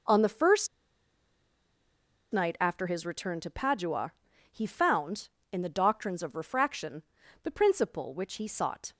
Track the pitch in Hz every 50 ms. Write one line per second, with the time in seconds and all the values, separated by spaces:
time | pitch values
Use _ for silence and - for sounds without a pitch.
0 | _ - 214 208 220 196 - - 302 359 415 403 - - _ _ _ _ _ _
1 | _ _ _ _ _ _ _ _ _ _ _ _ _ _ _ _ _ _ _ _
2 | _ _ _ _ _ _ - 196 175 170 165 - 185 175 - - 185 175 180 170
3 | 160 175 165 - - 190 170 165 - 175 _ - - 269 277 202 180 165 147 117
4 | 110 147 _ _ _ _ _ _ _ _ _ - 220 208 - - 339 349 247 160
5 | 147 151 208 - - - _ _ _ _ - 180 180 175 175 190 185 202 214 -
6 | - 208 180 170 175 147 - 160 160 - - 254 277 285 - - - 156 123 156
7 | - _ _ _ _ - - _ _ 330 - - 415 415 370 - 226 - - 160
8 | 131 - 135 165 190 - - - 214 214 - - 175 131 - - - - _